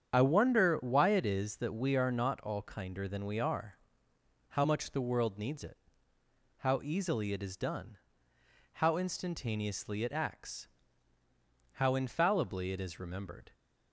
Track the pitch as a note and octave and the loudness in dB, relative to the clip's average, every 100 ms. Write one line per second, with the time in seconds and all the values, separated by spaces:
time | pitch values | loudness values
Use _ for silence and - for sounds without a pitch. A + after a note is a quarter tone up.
0 | _ B2+ C3 F3 B3+ A#3 F#3 D#3+ B2 C3+ | _ 4 6 6 6 4 4 2 2 4
1 | F3+ G#3 A2+ G2 G#2 - A#2 A2 C3+ C3+ | 4 4 2 0 -2 -4 -4 -2 0 2
2 | B2+ A#2+ B2 - - G#2 - - F#2 F#2 | 2 2 0 -2 -6 -6 -6 -8 -6 -4
3 | G2 G2 G2+ G#2+ C#3 C3+ A2 - _ _ | -4 -4 -4 -2 -2 -2 -8 -18 _ _
4 | _ _ _ _ _ - C#3+ D3+ - C#3 | _ _ _ _ _ 0 2 0 0 -2
5 | B2 B2 A2+ G2+ G#2+ D3 - - _ _ | 0 2 2 0 -4 -4 -10 -14 _ _
6 | _ _ _ _ _ _ C3 C3 C#3+ F3 | _ _ _ _ _ _ 0 0 0 -2
7 | F3+ A#2+ G#2 G2 F#2+ F#2+ C3+ D3+ A2 G#2+ | 0 0 0 -2 -4 -4 -4 -4 -8 -18
8 | _ _ _ _ _ _ _ - D#3+ E3 | _ _ _ _ _ _ _ 2 2 2
9 | F#3 - F3+ E3+ A#2+ G#2+ G#2 G2 - G#2 | -2 -4 -6 -4 -2 0 -2 -4 -6 -4
10 | A#2 D3 C#3 - - - - _ _ _ | -2 -2 -4 -6 -14 -14 -14 _ _ _
11 | _ _ _ _ _ _ _ - C3 C3 | _ _ _ _ _ _ _ 0 2 2
12 | C3 - F3 G3+ G#2+ F#2 F#2 F#2+ F#2 - | -2 0 2 2 0 -2 -2 -2 -4 -6
13 | F2 F#2 F#2 - - _ _ _ _ | -6 -6 -8 -12 -16 _ _ _ _